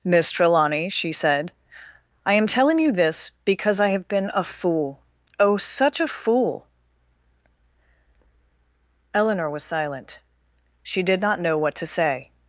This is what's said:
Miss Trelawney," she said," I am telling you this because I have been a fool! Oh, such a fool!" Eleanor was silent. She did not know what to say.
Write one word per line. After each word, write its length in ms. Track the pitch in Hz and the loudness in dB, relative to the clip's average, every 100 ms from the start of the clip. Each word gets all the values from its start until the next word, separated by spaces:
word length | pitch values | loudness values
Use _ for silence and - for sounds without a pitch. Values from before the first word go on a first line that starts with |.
Miss 280 | 180 175 160 | 2 2 2
Trelawney," 580 | - 170 165 151 151 175 | 2 4 4 2 0 -4
she 220 | - 165 | -6 -4
said," 400 | 156 156 143 165 _ _ - - - _ _ | 0 0 0 -2 _ _ -20 -20 -20 _ _
I 80 | - | 0
am 140 | 208 214 | 0 2
telling 320 | 247 277 330 | 2 2 4
you 120 | 311 | 2
this 400 | 185 160 160 - _ | 2 0 0 -8 _
because 340 | - 196 208 202 | -2 0 0 2
I 100 | 208 | 2
have 180 | 196 180 | 0 -2
been 240 | 202 196 | -2 0
a 100 | 202 | -4
fool! 560 | 175 - 180 160 143 135 _ _ _ - | -4 -4 -2 0 -2 -8 _ _ _ 0
Oh, 200 | 202 202 | 2 2
such 420 | - - 277 - | 0 0 0 0
a 80 | 320 | -4
fool!" 600 | - - 240 208 117 _ _ _ _ _ _ _ _ _ _ _ _ _ _ _ _ _ _ _ _ _ _ _ _ _ | -2 0 2 0 -4 _ _ _ _ _ _ _ _ _ _ _ _ _ _ _ _ _ _ _ _ _ _ _ _ _
Eleanor 360 | 208 220 196 156 | 0 0 0 -4
was 140 | 147 | -6
silent. 560 | - 160 151 135 - - _ _ _ _ _ _ | -4 -4 -4 -6 -12 -20 _ _ _ _ _ _
She 200 | - 190 | -6 -4
did 180 | 185 185 | 0 0
not 200 | 208 196 | 0 -2
know 180 | 170 156 | -2 0
what 180 | 151 - | -2 -2
to 100 | 165 | -4
say. 460 | - 156 131 131 _ | 0 -2 -2 -10 _